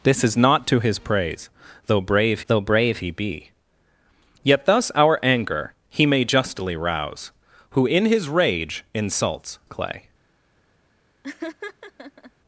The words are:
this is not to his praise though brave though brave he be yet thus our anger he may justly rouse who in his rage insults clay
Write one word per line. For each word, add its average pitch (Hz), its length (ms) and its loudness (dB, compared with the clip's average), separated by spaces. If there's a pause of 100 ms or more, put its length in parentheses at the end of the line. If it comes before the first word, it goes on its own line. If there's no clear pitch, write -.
this 135 200 2
is 113 120 0
not 131 300 4
to 127 140 2
his 107 180 0
praise 87 540 -4 (340)
though 104 160 2
brave 104 440 2
though 110 140 2
brave 110 380 0
he - 140 -6
be 98 400 -8 (880)
yet 139 240 4
thus 226 300 2
our 151 260 4
anger 110 520 -2 (140)
he - 160 0
may 139 200 2
justly 98 520 -2
rouse 80 540 -6 (420)
who 131 140 2
in 170 200 2
his 214 220 0
rage 131 640 -2
insults 101 720 -4
clay - 440 -10 (2500)